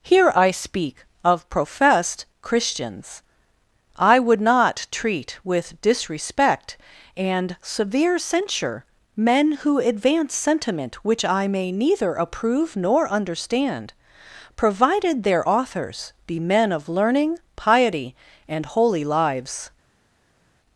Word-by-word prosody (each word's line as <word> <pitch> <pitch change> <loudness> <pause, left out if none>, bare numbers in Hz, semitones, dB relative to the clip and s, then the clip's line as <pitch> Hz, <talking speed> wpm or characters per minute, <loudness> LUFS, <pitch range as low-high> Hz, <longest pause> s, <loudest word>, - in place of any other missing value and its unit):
Here 365 -3 +6
I 185 +1 +6
speak 170 -6 -6 0.2
of 175 0 +2
professed 175 - +2 0.2
Christians. 235 0 -3 0.7
I 235 +3 +7
would 230 -3 +3
not 235 +1 +3
treat 220 -6 -4
with 175 -2 -4
disrespect 225 - 0 0.4
and 185 -1 -3
severe 275 - 0
censure 340 +5 -3 0.3
men 245 +8 +3
who 295 -1 +1
advance 260 +6 +1
sentiment 225 - -2
which 225 +2 +1
I 195 +2 0
may 190 -2 -3
neither 280 - 0
approve 235 - -2
nor 230 - +2
understand, 210 - -3 0.6
provided 255 - +2
their 180 -6 +1
authors 250 +5 -2
be 165 -1 -6
men 200 +5 +2
of 160 -3 -4
learning, 270 - +1 0.2
piety, 215 - +2 0.3
and 155 0 -6
holy 215 0 +1
lives. 145 -4 -2
220 Hz, 105 wpm, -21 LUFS, 175-265 Hz, 0.7 s, I